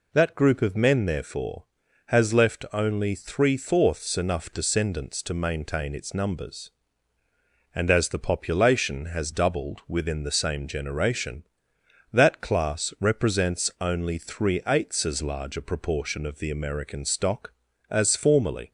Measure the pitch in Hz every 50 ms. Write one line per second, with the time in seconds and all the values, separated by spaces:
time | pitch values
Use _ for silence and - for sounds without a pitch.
0 | _ _ _ 143 165 - _ - 139 139 123 - 117 101 92 107 113 131 139 131
1 | 104 90 78 71 64 - - 71 64 50 50 - - _ _ _ _ _ _ _
2 | _ - 120 120 117 107 113 117 117 107 - _ - - - 104 107 110 107 104
3 | 101 101 101 - - - - - 143 139 139 127 - - 175 180 151 92 78 -
4 | - - - 92 90 92 87 82 - - _ - - - - 107 107 104 87 78
5 | 67 - - - - - 87 85 85 85 82 78 76 - - 78 73 71 71 69
6 | - - - 98 98 101 90 73 - 57 - - - - _ _ _ _ _ _
7 | _ _ _ _ _ _ _ _ _ _ _ _ _ _ _ 90 87 87 90 87
8 | 82 - - 80 - - 90 - - - 82 90 113 123 131 113 - - 71 67
9 | 78 85 82 85 76 76 - - 87 90 87 76 65 69 - - _ - 82 85
10 | 80 82 78 76 73 71 - - - 80 76 71 71 73 - 73 69 69 69 73
11 | 95 113 117 - - - 62 78 - _ _ _ _ _ _ _ _ _ _ _
12 | _ _ - 113 135 160 - _ - - 107 87 78 76 76 - - - - _
13 | 98 107 110 - - 113 92 98 92 90 87 - - - - _ 92 87 87 85
14 | 85 85 85 82 - - - - 104 101 92 90 - - 135 156 - _ - -
15 | - 82 71 71 78 71 71 69 69 69 - 73 71 - 90 80 - - 80 73
16 | 69 - - 78 76 76 71 - 80 78 73 76 76 71 73 73 71 - - 73
17 | 71 - - - - 95 98 - - - _ _ _ _ _ _ _ _ - 107
18 | 107 - - - - 147 151 143 113 78 64 60 60 _